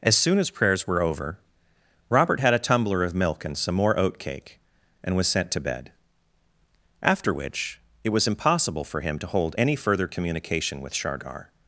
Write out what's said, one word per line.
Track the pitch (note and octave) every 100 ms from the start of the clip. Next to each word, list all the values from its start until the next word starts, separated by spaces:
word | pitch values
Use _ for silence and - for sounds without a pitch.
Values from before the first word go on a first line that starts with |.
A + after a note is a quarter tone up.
As | A#2 G#2+
soon | D#3+ G3
as | F3+
prayers | - G#2 F#2+ -
were | F2+
over, | E2 D2+ D2 - _ _ _ _ _ _ _
Robert | B2 E3+ E3+
had | C3
a | A#2+
tumbler | - B2 G#2+ F#2
of | F2+
milk | F#2 F2 D2+
and | D#2 D2
some | -
more | F2+ G#2 G#2
oat | F#2 -
cake, | - C#2 - - _ _ _ _
and | -
was | F#2 F#2
sent | F#2+ F2
to | -
bed; | C#2+ B1 - _ _ _ _ _ _ _ _ _ _ _
after | - G3 -
which | C#2+ C#2 - - - _ _
it | A2
was | G#2+ A2+
impossible | G#2 D3+ E3+ - D2+
for | C#2+ D#2
him | D#2 D2+
to | G2+
hold | G2+ E2 -
any | C3
further | D3 - G2 F2+
communication | - F2 D#2+ - E2 - C#2
with | C2+
Shargar. | - - C2+ C2 B1+ - _